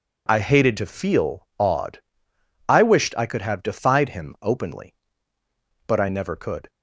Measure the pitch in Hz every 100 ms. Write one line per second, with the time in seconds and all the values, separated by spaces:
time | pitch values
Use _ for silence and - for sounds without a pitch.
0 | _ _ - 110 101 143 131 110 101 -
1 | 190 151 76 67 _ _ 101 80 - -
2 | _ _ _ _ _ _ - 147 226 180
3 | - - 117 117 101 101 107 - 131 135
4 | 143 92 73 - 101 - 95 57 - _
5 | _ _ _ _ _ _ _ _ - 107
6 | 98 95 87 80 - 76 - _